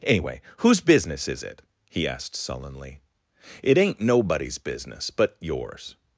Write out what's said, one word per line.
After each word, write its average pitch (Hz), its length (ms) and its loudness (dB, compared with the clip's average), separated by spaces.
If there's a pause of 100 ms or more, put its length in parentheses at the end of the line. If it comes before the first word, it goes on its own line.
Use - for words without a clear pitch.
Anyway, 69 380 0 (160)
whose 226 240 4
business 82 460 4
is 64 160 -6
it?" - 180 -14 (280)
he 82 180 -2
asked - 280 -10
sullenly. 67 640 -10 (640)
"It 135 140 6
ain't 196 220 2
nobody's 92 580 2
business, - 520 -10
but - 300 0
yours. 62 560 -8 (220)